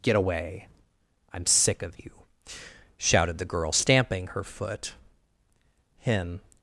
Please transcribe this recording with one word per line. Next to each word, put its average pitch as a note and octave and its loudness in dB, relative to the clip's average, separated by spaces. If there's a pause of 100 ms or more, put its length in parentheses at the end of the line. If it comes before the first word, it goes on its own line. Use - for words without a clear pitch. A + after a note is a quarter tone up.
'Get A#2 4
away. F2 -2 (640)
I'm F2+ -8
sick - 4
of - -12
you!' - -20 (720)
shouted E2+ 2
the F#2 -4
girl, D#2+ -4
stamping F#2+ 2
her F#2+ -8
foot, - -8 (1040)
him. F2 -2 (220)